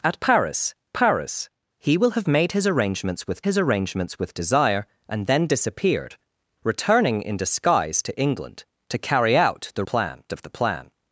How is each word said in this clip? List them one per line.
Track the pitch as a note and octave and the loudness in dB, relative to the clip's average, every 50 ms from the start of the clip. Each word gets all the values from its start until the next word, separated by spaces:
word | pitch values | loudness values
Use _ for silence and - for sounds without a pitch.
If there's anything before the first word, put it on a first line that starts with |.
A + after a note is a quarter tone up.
| - | 0
At | D#3+ - _ | -2 -2 _
Paris | - - B3 F#3+ G2+ D#2 - - - - - _ _ _ | 2 4 4 4 2 0 -4 -6 -6 -6 -8 _ _ _
Paris | - - - A3 C#3+ F2 C#2+ - - - - - _ _ _ _ _ _ | -2 2 2 2 2 0 -2 -6 -8 -10 -12 -12 _ _ _ _ _ _
he | - C#3+ D3+ | 0 0 2
will | F3+ A#3 B3 | 4 2 2
have | - A#3 G3 | 0 0 0
made | D#3+ C#3+ D3 E3+ F3 | 2 2 2 2 0
his | - G3+ F#3+ | 0 0 0
arrangements | G3+ F3+ C3+ G#2+ G2 F#2+ - - F#2+ F2+ - - | 2 2 2 2 0 -2 -2 -4 -4 -6 -4 -6
with | - F#2 - - | -6 -8 -2 -2
his | G3 F#3+ | -2 0
arrangements | G3+ F#3 C#3+ A2 G2 F#2+ F2 - F#2+ F2+ F2 - - | 2 2 2 2 0 0 -2 -2 -4 -4 -4 -4 -6
with | F#2 - - | -8 -6 -6
Desire | - E2+ E2 A#2+ C#3+ D3 A2+ G2+ G2+ G2+ _ _ _ _ - | -8 -2 0 2 2 2 2 0 -2 -4 _ _ _ _ -8
and | G#2+ G#2+ G2+ | -6 -4 0
then | - C3 D3+ E3+ | 0 2 2 2
disappeared, | D3+ C#3+ A#2 - A2 - - - F#3+ C3 E2 C2+ - - _ _ _ _ _ _ _ _ _ _ | 2 0 0 0 -6 -4 0 0 0 0 0 -4 -10 -16 _ _ _ _ _ _ _ _ _ _
returning | A2+ A2 - - - G#3+ B3 A3+ C3+ A2 G#2 - | -4 -2 -2 2 2 4 4 4 2 0 0 -2
in | - G#2 | -4 -4
disguise | F2+ F#2+ - - - - F3 E3 A2+ E2 D#2 D#2 - - | -2 -2 -4 -4 0 2 2 2 2 0 0 -4 -4 -4
to | - - | -4 -4
England | - C3+ C#3+ B2+ E2+ C#2+ A#1+ - - - _ _ _ _ _ | -2 0 0 0 -2 -6 -12 -14 -20 -20 _ _ _ _ _
to | - | -6
carry | - - - D3 C3 A#2 A2+ A#2+ | -6 -2 0 2 4 4 4 4
out | D#3 F3 A2+ - - - - _ | 4 4 2 0 -4 -14 -8 _
the | A2 | -6
plan | G2 - - A#2 G#2 D#2+ C2 C#2+ _ _ | -4 -2 0 -2 -2 -2 -6 -12 _ _
of | - - | -10 -10
the | - - | -10 -18
plan. | - - B2 A2 F2+ C2+ B1+ B1 _ _ _ _ | -4 -2 -2 -2 -2 -4 -8 -16 _ _ _ _